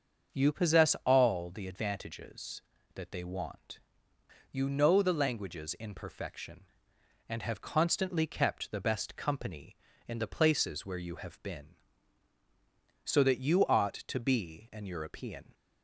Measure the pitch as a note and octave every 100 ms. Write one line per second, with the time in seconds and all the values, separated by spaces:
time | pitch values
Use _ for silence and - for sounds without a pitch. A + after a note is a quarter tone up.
0 | _ _ _ - C#3+ - E3+ D#3+ D#3 -
1 | - C3 B2 F#2 F2 G2 F#2 F2+ G#2+ G2
2 | E2 - A1 - - - _ _ _ -
3 | F2 F#2 F2 F#2 E2 - - - _ _
4 | _ _ _ - _ C3 C3+ C#3 D3+ F#3+
5 | F#3 D#3+ C3+ A#2 F#2+ E2 D#2 - G#2+ G2
6 | F#2 - E2 - - E2 G2 _ _ _
7 | _ _ - A#2+ A#2 A2 - D#3 E3+ -
8 | F#3 F3 D#3+ - B2+ - - G2+ G#2 A2
9 | - - - C#3+ G#2+ D2+ E2 _ _ _
10 | - A#2 A2 - D#3+ D3+ - D2+ - F#2
11 | F2 E2 F2+ - G2+ D#2 D2+ - _ _
12 | _ _ _ _ _ _ _ _ _ _
13 | - D3 C3+ A#2 C3 F3+ F#3 A#2 G2+ -
14 | - C3 A#2+ B2+ E2+ D#2+ A2+ G#2+ G2+ E2+
15 | D#2 - A#2 D2+ - _ _ _